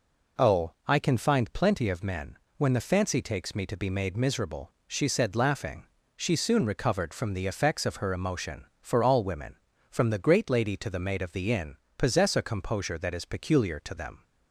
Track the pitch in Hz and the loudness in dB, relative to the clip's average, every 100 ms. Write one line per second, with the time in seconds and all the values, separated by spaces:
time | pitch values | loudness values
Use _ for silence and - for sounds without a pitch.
0 | _ _ _ - 123 92 82 _ - 143 | _ _ _ 4 4 4 0 _ 0 2
1 | - 127 - 139 110 - 190 208 113 87 | 4 2 4 2 0 2 2 2 0 -2
2 | 98 85 69 - _ _ 143 123 - 190 | -4 -6 -8 -16 _ _ 2 2 2 2
3 | 208 135 - 101 - 101 95 92 98 95 | 2 -2 -2 -4 -4 -6 -6 -4 -2 -2
4 | 95 98 131 131 90 73 65 _ _ - | -2 0 -2 0 -4 -6 -12 _ _ -2
5 | 147 - 113 113 135 139 78 - - _ | 0 0 0 2 0 0 -6 -10 -16 _
6 | _ - - 165 - 226 110 95 127 101 | _ -6 -2 0 4 4 2 0 0 0
7 | 90 - 110 92 95 - 147 - 120 - | -4 -4 -4 -2 -4 2 0 2 -4 -2
8 | 101 92 92 90 - 73 - _ - 123 | -4 -2 -4 -4 -8 -10 -16 _ 0 2
9 | 117 131 95 76 87 - _ _ _ - | 4 4 2 -6 -8 -16 _ _ _ 0
10 | 117 107 139 190 - 120 104 98 - 90 | 0 2 4 4 4 0 0 -4 -4 -4
11 | 92 98 92 98 92 113 76 67 _ - | -2 -4 -4 -4 -2 -2 -4 -14 _ -2
12 | 135 151 196 131 - 104 - 107 - 82 | 2 4 4 2 -2 -6 -4 -6 -4 -6
13 | 90 85 - - - 151 101 76 - - | -4 -6 -8 -10 2 2 2 -4 -10 -10
14 | - - _ _ _ | -12 -14 _ _ _